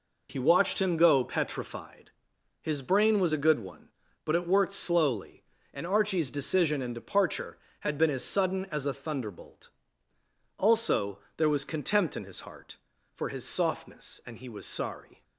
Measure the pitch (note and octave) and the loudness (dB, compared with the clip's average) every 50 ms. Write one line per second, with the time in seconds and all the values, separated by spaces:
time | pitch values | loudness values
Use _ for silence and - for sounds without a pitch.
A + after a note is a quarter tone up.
0 | _ _ _ _ _ - - C3+ B2 D3 E3+ F#3 G3 - - - F#3+ F#3 F3 D#3 | _ _ _ _ _ -10 -8 0 4 4 4 4 4 2 0 0 0 0 4 4
1 | E3+ E3+ D3 C3+ A#2+ B2+ - D#3+ C#3+ - - C#3 A#2 - - G2 E2 D#2 - - | 6 6 6 4 2 0 -2 -2 -2 -2 -4 -6 -6 -6 -8 -10 -10 -12 -20 -20
2 | - - _ _ _ _ _ _ _ _ _ _ _ D#3+ D3+ C#3 C3 C#3+ F#3 G3+ | -20 -20 _ _ _ _ _ _ _ _ _ _ _ -4 -4 -4 0 0 2 4
3 | G#3+ A3 G#3+ G#3 F#3 D#3+ D3+ D3 C#3 D#3+ D3+ B2+ G2+ F#2 D#2+ D2+ - - _ _ | 4 4 4 2 2 2 0 2 2 2 2 2 -2 -10 -12 -14 -20 -20 _ _
4 | _ _ _ _ _ D#3 D3+ F3 F3+ E3+ F#3 G3+ F#3+ - - - - - E3+ E3+ | _ _ _ _ _ -2 -2 -2 0 2 2 2 2 2 0 0 2 2 2 2
5 | D#3+ C#3+ A#2+ G2+ E2 D2+ - - _ _ _ _ _ _ - C#3 D3+ F3 F#3+ G#3+ | 2 2 0 -2 -6 -12 -18 -20 _ _ _ _ _ _ -12 -10 -6 -2 0 0
6 | G3+ - G3+ F3+ D3 C3 B2+ C#3+ - - - F#3 F3 C#3 D3+ C#3 C3 A#2+ A#2+ A2+ | 0 2 0 -2 -2 -2 -2 -2 0 2 2 2 2 2 0 -2 -4 -4 -6 -8
7 | - - - G3+ G3 - - - G#2 F2 - _ _ _ _ _ - - D3+ C#3 | -10 -2 0 0 2 2 -2 -6 -6 -8 -12 _ _ _ _ _ -6 -6 0 2
8 | D#3+ D#3 C#3 B2+ - - - G3+ F#3+ F#3 F#3 F#3+ F#3+ F#3 D#3+ D3 B2 C#3+ C3 - | 2 2 2 2 2 2 2 2 2 0 0 -4 -4 -4 -4 -2 -2 -2 -4 -2
9 | - E3 D3+ C#3 A#2 G#2 F2+ E2 E2 D2 - _ - - _ _ _ _ _ _ | -6 -4 -4 -2 -4 -4 -8 -10 -16 -16 -16 _ -20 -20 _ _ _ _ _ _
10 | _ _ _ _ _ _ _ _ _ _ _ - F3+ G#3+ A#3 A3 - - C#3 A2+ | _ _ _ _ _ _ _ _ _ _ _ 0 4 4 4 4 4 2 2 0
11 | G2+ G2+ G2 - _ _ _ - D#3+ D3+ D3 C#3 - - - D3+ - - G#3 G#3 | -2 -4 -8 -12 _ _ _ 0 0 2 2 0 -2 -4 -6 -4 -2 0 2 2
12 | F#3 D3 - A#2 G2+ G2 F2+ - - G2 D#2+ D2 - - - _ _ _ _ _ | 0 0 -4 -6 -8 -8 -10 -10 -10 -10 -14 -16 -16 -18 -20 _ _ _ _ _
13 | _ _ _ - D#3 A#2 C#3 C3 - - - - F3 E3 - - - - - - | _ _ _ -8 -6 -6 -4 -2 2 2 2 4 2 0 0 -4 -12 -16 -12 -8
14 | - - - - _ B2 A#2 G2 B2+ B2 A2 G2+ F2+ - - - C3+ A2+ F2+ D2 | -8 -8 -8 -8 _ -12 -12 -10 -10 -10 -8 -6 -4 -2 -2 -2 -2 -4 -6 -10
15 | - - - _ _ _ _ | -14 -20 -20 _ _ _ _